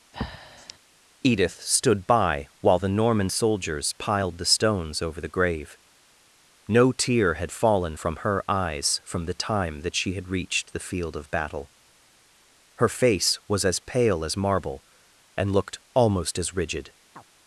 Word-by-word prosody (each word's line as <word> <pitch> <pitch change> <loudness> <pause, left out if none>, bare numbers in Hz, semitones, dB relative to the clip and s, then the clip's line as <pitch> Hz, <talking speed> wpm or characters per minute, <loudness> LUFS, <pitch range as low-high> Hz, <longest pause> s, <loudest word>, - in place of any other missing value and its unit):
Edith - - +2
stood 100 -3 +3
by 90 - +2
while 90 - +5
the 100 - -2
Norman 105 -1 +2
soldiers 90 - 0
piled 100 -5 -2
the 90 - -8
stones 90 -8 +3
over 80 -2 -6
the - - -8
grave. 85 -6 -2 0.9
No 120 +4 +6
tear 120 -3 +2
had 85 -4 -7
fallen 90 -9 +1
from 80 0 -5
her 100 +1 -2
eyes 90 -8 +1
from 85 - -7
the 90 - -5
time 90 -9 -3
that - - -5
she 95 - 0
had 95 -1 -9
reached 95 -2 -2
the - - -7
field 85 -4 -6
of - - -11
battle. - - -5 1.0
Her - - +3
face - - +3
was 100 -2 0
as 90 -1 +2
pale 115 -10 0
as 80 - -3
marble, 95 -8 -2 0.5
and 95 +2 -1
looked 100 -1 -1 0.2
almost 105 -9 +2
as - - -3
rigid. - - -5
95 Hz, 150 wpm, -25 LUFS, 85-105 Hz, 1.0 s, No